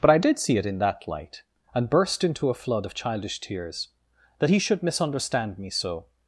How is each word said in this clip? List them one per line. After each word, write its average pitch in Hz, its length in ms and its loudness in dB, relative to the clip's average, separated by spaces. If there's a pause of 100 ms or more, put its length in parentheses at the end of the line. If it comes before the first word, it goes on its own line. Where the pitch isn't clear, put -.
But 147 80 8
I 156 80 8
did 285 220 4
see 123 180 2
it 98 80 0
in 98 140 -4
that 98 280 0
light, 78 360 -10 (300)
and 120 160 0
burst 185 340 2
into 151 260 0
a 120 60 0
flood 110 300 -2
of 95 80 -10
childish 107 460 -6
tears, 87 500 -8 (500)
that 151 100 2
he 185 100 6
should 196 240 0
misunderstand 135 800 -2
me 95 100 -10
so. 85 360 -6 (220)